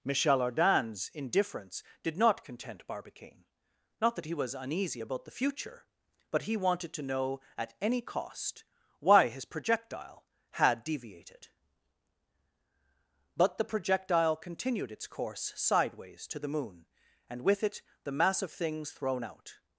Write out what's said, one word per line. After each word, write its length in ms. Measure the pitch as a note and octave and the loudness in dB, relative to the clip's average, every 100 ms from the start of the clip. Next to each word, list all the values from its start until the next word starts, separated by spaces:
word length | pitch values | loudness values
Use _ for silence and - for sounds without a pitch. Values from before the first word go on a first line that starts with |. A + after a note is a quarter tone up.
Michel 380 | C3 C#3 D#3 C3+ | -2 2 4 4
Ardan's 720 | B2 B2 F3+ E3+ A2+ G#2 - | 4 4 4 4 2 -6 -8
indifference 720 | D#3 C3+ F3 G3+ A#2 F#2+ - - _ | -8 0 0 0 -6 -10 -14 -14 _
did 160 | E3 D#3 | -6 2
not 260 | A#3 A#3+ | 2 2
content 440 | - B2 B2+ G2 - | -6 -12 -12 -12 -10
Barbicane. 580 | G#2 G2+ - F#2 G#2 _ _ _ _ _ _ | -10 -10 -18 -20 -20 _ _ _ _ _ _
Not 160 | A3+ | -2
that 100 | A3+ | 0
he 80 | D3+ | -4
was 220 | D#3+ B2+ | -2 -2
uneasy 460 | C3 C3 E3+ F#3 B2 | -4 -4 -2 -2 -4
about 260 | A2 B2+ - | -4 -6 -6
the 120 | - | -2
future, 480 | C#4 C#4 - - _ _ _ _ _ | -2 -2 -12 -14 _ _ _ _ _
but 120 | D3+ | -2
he 120 | C#3+ A3 | 0 0
wanted 380 | F#3 F3+ D#3+ | 2 0 -4
to 80 | - | -6
know 400 | C3+ C3+ C3 C3+ _ - | -4 0 -2 -4 _ -8
at 160 | A#2 _ | -8 _
any 180 | G#3+ B3 | -2 -2
cost 640 | A#3+ - - - - - _ _ _ _ | -2 -6 -6 -8 -10 -10 _ _ _ _
why 280 | D3+ G3+ B2+ | 8 8 8
his 160 | B2+ | -2
projectile 800 | - D#3+ C3+ A3+ - F2 C#2 C#2+ _ _ _ | -8 -6 0 0 -2 -12 -12 -18 _ _ _
had 340 | - C#3+ A#2+ C3+ | 4 4 4 -2
deviated. 640 | D3 A#2 F2 - - - _ _ _ _ _ _ _ _ _ _ _ _ _ _ _ _ _ _ - | -6 -6 -16 -20 -20 -20 _ _ _ _ _ _ _ _ _ _ _ _ _ _ _ _ _ _ 2
But 220 | F#3 - | 2 4
the 80 | - | -2
projectile 680 | G#3+ F#3 F#3+ - E3+ E3 D#3 | -2 2 0 2 2 4 0
continued 560 | F3+ E3+ C4 A#3 C3+ | -4 -6 -2 -2 -4
its 160 | G#2+ - | -8 -10
course 440 | - A#2 G#2+ - - | -6 -6 -6 -10 -4
sideways 720 | - F#3+ C3 G#2 F#2 F#2 - | 2 2 2 -4 -16 -16 -10
to 120 | C#3+ | -6
the 80 | C#3+ | -2
moon, 380 | D3+ A#2 F2 E2 _ _ _ _ | -2 -4 -10 _ _ _ _ _
and 140 | B2 | -2
with 200 | C#3+ G3+ | 0 2
it 200 | G#3 - _ _ | 0 -4 _ _
the 80 | - | -6
mass 300 | C#3 F3+ F#3+ | 2 2 2
of 100 | F3 | -6
things 400 | - E3 D#3 D3+ | -4 -4 -4 -8
thrown 320 | - C3 B2+ | -4 -2 -2
out. 360 | A2+ - - - _ | -4 -10 -20 -20 _